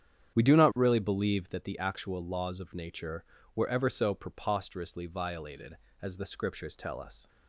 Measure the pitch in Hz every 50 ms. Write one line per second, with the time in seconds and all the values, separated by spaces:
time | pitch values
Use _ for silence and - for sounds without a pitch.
0 | _ _ _ _ - _ _ 117 113 127 147 160 156 135 107 120 127 123 120 113
1 | 98 104 98 98 104 104 101 98 92 - - 90 - 95 98 - 92 95 95 -
2 | - 101 92 90 87 87 90 90 90 90 92 92 90 - - 87 82 85 - -
3 | 85 80 80 82 - _ - - - _ _ 113 110 - 123 127 131 127 - -
4 | 117 104 98 - - 92 - - - 107 104 98 - - - 92 85 - - 90
5 | 87 85 85 92 90 87 87 82 76 73 71 71 - 53 - - _ _ _ _
6 | - 98 92 92 98 - - - - 95 - - 82 76 - - - 87 67 62
7 | - - - - - _ _ _ _